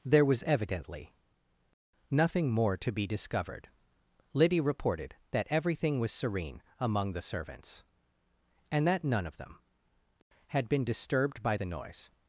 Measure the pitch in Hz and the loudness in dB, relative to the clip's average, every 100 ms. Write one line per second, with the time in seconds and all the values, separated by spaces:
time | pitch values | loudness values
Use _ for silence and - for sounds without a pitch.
0 | 131 151 139 127 165 139 110 92 - 78 | 6 6 6 2 2 0 0 -6 -6 -12
1 | - _ _ _ _ _ _ _ _ _ | -14 _ _ _ _ _ _ _ _ _
2 | _ 139 165 180 147 113 110 95 - 107 | _ 2 2 2 2 2 2 2 -2 -2
3 | 101 107 - 107 87 - - _ _ _ | -2 -2 -2 -4 -4 -10 -14 _ _ _
4 | _ _ _ 135 170 175 143 143 117 82 | _ _ _ 4 4 4 0 0 -2 -2
5 | 67 - _ 120 - 156 165 160 156 139 | -8 -14 _ -2 0 0 0 0 0 0
6 | 117 - 127 98 78 58 _ _ 120 104 | 0 0 -2 -2 -4 -10 _ _ 0 0
7 | 98 87 - 87 78 67 - - _ _ | 0 -4 -4 -6 -8 -10 -12 -12 _ _
8 | _ _ _ _ _ _ _ 151 156 185 | _ _ _ _ _ _ _ 2 2 0
9 | 147 113 85 - - - _ _ _ _ | 0 0 -2 -10 -16 -16 _ _ _ _
10 | _ _ _ _ _ 143 120 139 120 113 | _ _ _ _ _ -2 0 0 2 -2
11 | - 135 139 123 110 107 92 80 - - | 0 0 0 -2 -2 -2 -2 -6 -8 -12
12 | - _ | -14 _